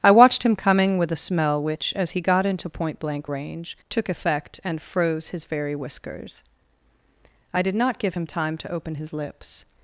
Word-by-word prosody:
I 200 - +10
watched 245 +4 +10
him 235 -3 +4
coming 190 0 +4
with 170 -2 +1
a - - 0
smell 155 -2 +1
which, 155 -1 -1
as 185 -5 -1
he 180 - -2
got 185 +2 +3
into 185 -3 -2
point 155 -1 -5
blank 150 -2 -5
range, 145 +4 -7
took 225 -4 -2
effect 150 -4 -2
and 165 -4 -4
froze 165 -3 0
his 170 -3 -5
very 145 -2 -4
whiskers. 140 -3 -8 1.1
I 180 - +3
did 190 +2 -1
not 245 +1 +1
give 195 -5 -2
him 170 -2 -4
time 160 -1 -3
to - - -9
open 165 -2 -6
his 155 +2 -9
lips. 150 -1 -7
165 Hz, 195 wpm, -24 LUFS, 155-190 Hz, 1.1 s, I